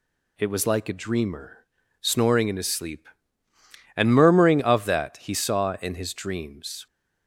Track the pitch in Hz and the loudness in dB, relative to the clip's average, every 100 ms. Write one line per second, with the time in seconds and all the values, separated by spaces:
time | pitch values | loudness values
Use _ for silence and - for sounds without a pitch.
0 | _ _ _ _ 104 98 113 110 - 92 | _ _ _ _ -4 -2 -2 -2 -4 -10
1 | 107 117 107 78 - - _ _ _ _ | -4 -2 -2 -6 -14 -20 _ _ _ _
2 | - 123 117 120 107 95 90 - 85 76 | -4 0 2 2 0 -4 -6 -6 -8 -12
3 | - _ _ _ _ _ _ - _ - | -18 _ _ _ _ _ _ -20 _ 0
4 | 107 123 160 180 170 151 117 120 104 85 | 4 6 6 6 6 4 2 0 2 -2
5 | 71 - - 95 - 101 98 90 90 87 | -4 -12 -8 -6 -2 0 -2 -4 -8 -8
6 | 87 - 98 90 76 71 - - - _ | -10 -10 -8 -8 -8 -14 -16 -16 -18 _
7 | _ _ | _ _